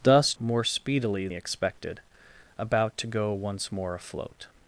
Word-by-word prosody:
Thus 140 +2 +9
More 115 0 +1
speedily 110 -6 +1
he 90 - -7
expected, 85 - -4 0.6
about 110 0 +1
to - - -1
go 110 -2 -1
once 100 -1 -4
more 95 -3 -4
afloat. 90 - -10
110 Hz, 140 wpm, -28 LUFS, 100-115 Hz, 0.6 s, Thus